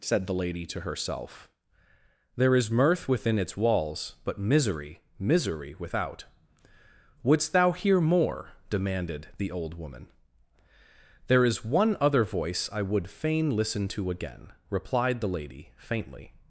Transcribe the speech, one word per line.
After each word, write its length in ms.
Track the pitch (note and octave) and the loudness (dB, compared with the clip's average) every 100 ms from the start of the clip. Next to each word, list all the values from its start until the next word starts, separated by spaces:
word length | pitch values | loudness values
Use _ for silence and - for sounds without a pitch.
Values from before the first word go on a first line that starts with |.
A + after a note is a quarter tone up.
said 240 | - A2 F#2+ | 0 -2 0
the 60 | |
lady 320 | F#2 F2+ F2 | -2 -2 -4
to 160 | E2+ F#2+ | -8 -8
herself; 680 | E2 D2+ - C2+ B1 - - _ _ _ _ _ _ _ _ | -6 -6 -6 -6 -8 -16 -20 _ _ _ _ _ _ _ _
"there 200 | - C3 | 0 4
is 160 | B2+ A2 | 4 4
mirth 360 | A2+ C#3+ F3 - | 4 4 2 0
within 300 | B2 A2+ A2 | 0 2 0
its 180 | F#2 | -2
walls, 600 | - A2+ G#2 D#2 - - - | 0 2 2 0 -6 -10 -8
but 160 | - F#2 | -6 -2
misery, 640 | G2+ D3+ A#2+ D#2 D2 E2 _ - | 2 2 2 -4 -8 -16 _ -6
misery 560 | G2 E3 A#2+ D#2+ C#2+ - | 0 2 0 -6 -8 -10
without." 480 | E2+ A2 D#2+ - - _ _ _ _ - - - _ _ | -6 -4 -4 -8 -18 _ _ _ _ -20 -20 -20 _ _
"Wouldst 300 | A#2+ D3+ - | 2 2 4
thou 180 | F#3 F3+ | 4 2
hear 300 | E3+ G3+ F#3+ | 2 2 4
more?" 520 | D#3+ F3 A#2 C#2 - - - | 4 4 2 -2 -12 -20 -4
demanded 580 | G2 G2 F#2+ E2+ D2+ D#2+ - | -2 0 -2 -4 -6 -10 -6
the 140 | G2 | -4
old 240 | F2 D#2+ | -4 -6
woman. 320 | E2+ D#2 B1+ - _ _ _ _ _ _ _ - - - - - | -8 -10 -12 -18 _ _ _ _ _ _ _ -20 -20 -20 -20 2
"There 180 | B2+ | 4
is 180 | B2 A2+ | 4 2
one 340 | A2 D3+ A3 - | 0 2 2 2
other 240 | D3 C#3 | 4 4
voice 460 | G#2 F#2 D#2+ F#2 - | 2 0 -2 -4 -4
I 100 | G#2+ | -4
would 280 | G2 G#2 F2+ | 0 0 -2
fain 460 | - D#3 D#3+ D#3 | -4 -2 0 2
listen 320 | A2 G#2+ G#2 G2 | 0 0 -2 -4
to 200 | - F#2 | -2 -4
again," 440 | F2+ D2+ G#1+ - - _ | -4 -8 -10 -18 -20 _
replied 520 | F#2+ - B2 B2+ B2 | -6 0 0 0 0
the 60 | G#2+ | -2
lady, 440 | F2 D2 C2 D2+ - | -4 -6 -12 -18 -20
faintly. 560 | - A#2 - B1 - - - | -6 -6 -4 -14 -16 -20 -20